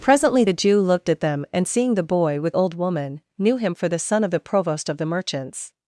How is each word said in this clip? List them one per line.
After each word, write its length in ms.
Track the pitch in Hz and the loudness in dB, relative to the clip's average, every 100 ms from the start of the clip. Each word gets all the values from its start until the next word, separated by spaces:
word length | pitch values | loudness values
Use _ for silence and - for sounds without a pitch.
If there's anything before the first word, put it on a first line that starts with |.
Presently 440 | - 285 294 254 | 4 4 4 4
the 100 | 202 | 2
Jew 280 | 175 202 202 | 2 4 4
looked 280 | 185 180 - | 4 2 0
at 100 | 156 | 0
them 260 | 156 147 143 | 0 -2 -4
and 140 | 180 180 | -2 0
seeing 280 | 240 254 | 0 0
the 100 | 208 | 0
boy 340 | 165 180 160 147 | 0 0 0 0
with 160 | 165 | -2
old 180 | - 185 | 0 -2
woman, 480 | 170 180 165 139 143 _ - | -2 -4 -4 -6 -10 _ -2
knew 220 | 202 254 | 0 2
him 160 | 208 | -2
for 120 | 170 175 | -2 -4
the 120 | 170 | -2
son 260 | - 214 | 0 0
of 60 | 202 | 0
the 100 | 170 | -2
Provost 480 | - 202 170 151 - | 0 -2 0 -4 -6
of 80 | 151 | -4
the 80 | |
Merchants. 680 | 160 170 185 139 135 - - _ _ | -4 -4 -4 -8 -8 -14 -16 _ _